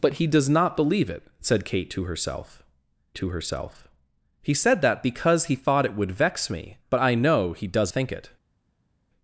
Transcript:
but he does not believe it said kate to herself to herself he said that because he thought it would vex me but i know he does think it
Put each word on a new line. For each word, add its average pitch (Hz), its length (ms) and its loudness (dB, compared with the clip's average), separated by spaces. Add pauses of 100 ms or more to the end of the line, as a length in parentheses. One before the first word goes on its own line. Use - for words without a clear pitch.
but 143 140 2
he 165 100 0
does 147 240 4
not 160 260 2
believe 156 360 0
it - 160 -12 (120)
said 107 240 0
kate - 280 -4
to 95 140 -4
herself - 580 -8 (540)
to 95 140 -4
herself - 580 -8 (560)
he 143 100 0
said 233 280 2
that 120 200 2
because 160 440 2
he 135 100 0
thought 139 320 0
it 95 100 -4
would 101 160 -2
vex 143 380 -2
me 90 300 -10 (100)
but 123 100 2
i 127 140 4
know 117 400 2
he 101 140 -8
does 98 260 0
think 131 240 -4
it - 200 -12 (920)